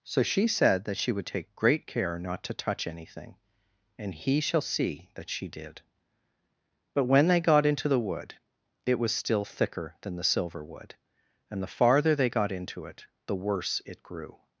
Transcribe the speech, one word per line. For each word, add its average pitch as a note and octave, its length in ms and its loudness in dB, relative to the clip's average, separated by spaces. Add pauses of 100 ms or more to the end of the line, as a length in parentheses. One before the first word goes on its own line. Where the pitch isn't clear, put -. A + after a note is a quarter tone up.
So - 200 2
she G3+ 240 2
said G#2 380 4
that G2 120 -4
she - 140 -2
would G2+ 140 -2
take - 300 -6
great C#3 320 2
care F2 320 -2
not F2+ 260 -4
to - 80 -6
touch - 340 -4
anything, E2 480 -12 (640)
and G2+ 160 -4
he C3+ 260 0
shall D3+ 220 0
see F2+ 540 -4
that E2 140 -12
she - 180 -6
did. D#2 340 -12 (1120)
But C#3 120 2
when C3+ 220 6
they F3 120 4
got D3+ 260 4
into D3 220 0
the C#3 120 4
wood F#2+ 360 -4 (500)
it B2 140 2
was A2+ 140 0
still G#2 320 0
thicker - 560 -4
than F#2 140 -6
the F2 80 -6
silver E2+ 400 -2
wood, - 320 -14 (540)
and G2 120 -4
the F#2+ 60 -4
farther D3 480 4
they C3 140 2
got G#2 220 0
into F2+ 340 -8
it - 200 -14 (220)
the G2+ 80 0
worse F#2+ 500 -2
it - 180 -14
grew. D#2+ 380 -12 (180)